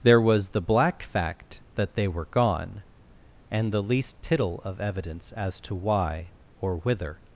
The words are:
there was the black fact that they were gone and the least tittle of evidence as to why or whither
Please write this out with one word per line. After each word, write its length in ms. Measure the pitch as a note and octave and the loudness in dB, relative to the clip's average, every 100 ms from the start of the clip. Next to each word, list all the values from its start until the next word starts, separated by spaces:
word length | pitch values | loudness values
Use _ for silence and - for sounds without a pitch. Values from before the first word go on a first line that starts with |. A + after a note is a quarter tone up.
there 180 | A#2+ A#2 | 8 8
was 280 | A2+ G#2+ G2 | 6 4 2
the 120 | G#2+ | -4
black 420 | F2 A2 D#3+ - | 2 2 2 -2
fact 600 | - G#2 E2 - - - - | -6 -4 -4 -6 -16 -20 -10
that 200 | - G2+ | -4 -2
they 120 | - G2 | 0 -2
were 200 | E2+ D#2+ | -2 -2
gone 580 | B2 A#2 D#2+ F2+ G2+ - - - - - - - | 2 2 0 -6 -12 -18 -20 -20 -20 -20 -20 -4
and 220 | A2 A2 | -2 0
the 100 | G#2 | 0
least 400 | G2+ B2+ C3 - | 0 -2 -2 -10
tittle 400 | - D#3+ G2 E2+ | -2 0 0 -4
of 180 | G2 F#2 | -8 -6
evidence 520 | G#2 F#2+ E2+ E2 - | -4 -4 -8 -10 -12
as 260 | A2 F#2+ - | -6 -6 -6
to 140 | - | -8
why 580 | F#2+ G2+ G#2 E2+ D#2 E2 - - - | -4 0 0 0 -4 -10 -20 -20 -6
or 160 | G2 F2 | -4 -2
whither 440 | A#2+ A2+ D2+ D#2 - | -2 -2 -4 -10 -20